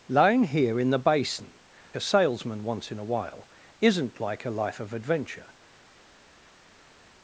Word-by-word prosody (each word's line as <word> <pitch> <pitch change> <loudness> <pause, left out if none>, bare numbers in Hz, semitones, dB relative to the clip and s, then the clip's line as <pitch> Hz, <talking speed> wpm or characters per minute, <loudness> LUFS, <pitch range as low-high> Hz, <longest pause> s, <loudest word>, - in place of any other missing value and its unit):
Lying 195 - +6
here 125 - +1
in 125 +1 +2
the 135 - +3
Basin, 145 0 0 0.4
a - - -5
salesman 120 - +1
once 115 -4 -6
in 110 - -9
a 105 - -10
while, 110 -4 -6 0.3
isn't 180 - +2
like 105 0 -5
a 125 - -4
life 110 0 -4
of 110 -2 -10
adventure." 125 +5 -5
120 Hz, 140 wpm, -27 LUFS, 110-155 Hz, 0.4 s, Lying